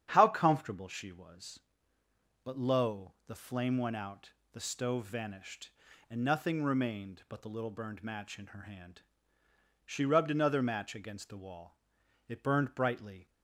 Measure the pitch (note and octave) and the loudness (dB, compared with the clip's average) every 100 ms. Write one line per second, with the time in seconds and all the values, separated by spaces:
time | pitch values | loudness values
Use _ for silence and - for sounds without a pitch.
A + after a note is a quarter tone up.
0 | - F3 G#3+ - E3 D3 - F#2 F#2+ - | 6 8 8 8 6 6 0 -10 -10 -10
1 | G2+ F2 E2+ F2 - - _ _ _ _ | -12 -14 -18 -18 -18 -18 _ _ _ _
2 | _ _ _ _ - C3+ B2+ C3 A#2+ G2+ | _ _ _ _ -10 -2 4 4 4 -2
3 | F#2 _ - A2+ - B2 B2 B2+ A#2+ A2 | -14 _ -16 -16 -6 -2 0 2 0 -2
4 | G2+ G2+ - _ _ A2+ - - B2 B2 | -6 -10 -18 _ _ -10 -10 -4 -2 -2
5 | G#2+ A#2 A2 F#2+ - - - _ - - | -4 -6 -6 -8 -14 -16 -18 _ -20 -20
6 | _ A#2+ B2+ D3+ F3 D#3+ C#3+ C3 B2 G#2 | _ -2 2 2 2 0 2 2 0 -4
7 | G2 F2+ - G#2+ A2+ A2 A2+ G#2 A2 G#2+ | -10 -14 -14 -12 -8 -6 -6 -6 -8 -8
8 | A2 G#2+ G2+ - G2+ G#2 G2 G2 F2+ F2 | -8 -8 -10 -14 -14 -14 -14 -14 -16 -20
9 | _ _ _ _ _ _ _ _ - - | _ _ _ _ _ _ _ _ -12 -2
10 | C#3 D#3+ D#3 D3+ D3+ C#3 B2 A2 G2+ A2 | 4 4 4 2 4 4 2 0 -6 -12
11 | G#2+ G#2 - G2+ F#2+ F2 F2 _ _ _ | -12 -12 -14 -14 -12 -14 -16 _ _ _
12 | _ _ - A#2+ C#3 C#3 C3+ - B2+ A#2+ | _ _ -10 -4 2 2 2 2 0 0
13 | G#2 F#2+ F2+ _ | -10 -18 -20 _